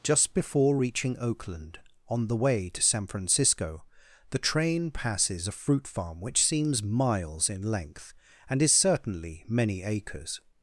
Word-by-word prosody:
Just 150 Hz, 0 st, +4 dB
before 140 Hz, -6 st, +2 dB
reaching 125 Hz, -1 st, -2 dB
Oakland, 95 Hz, -9 st, -8 dB, 0.3 s
on 115 Hz, -1 st, -3 dB
the 120 Hz, -, -1 dB
way 115 Hz, -7 st, 0 dB
to -, -, -10 dB
San 105 Hz, -4 st, +4 dB
Francisco, 90 Hz, -, +2 dB, 0.5 s
the -, -, -2 dB
train 165 Hz, +1 st, 0 dB
passes 100 Hz, -, -1 dB
a -, -, -5 dB
fruit 140 Hz, +5 st, -2 dB
farm 85 Hz, -3 st, -9 dB
which 125 Hz, +5 st, +2 dB
seems 150 Hz, -7 st, +2 dB
miles 100 Hz, -9 st, 0 dB
in 100 Hz, -2 st, -9 dB
length, 105 Hz, -9 st, -7 dB, 0.4 s
and 135 Hz, +3 st, 0 dB
is 155 Hz, -, +6 dB
certainly 90 Hz, -, +3 dB
many 110 Hz, -5 st, -1 dB
acres. 105 Hz, -1 st, -7 dB
110 Hz, 145 wpm, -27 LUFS, 95-135 Hz, 0.5 s, is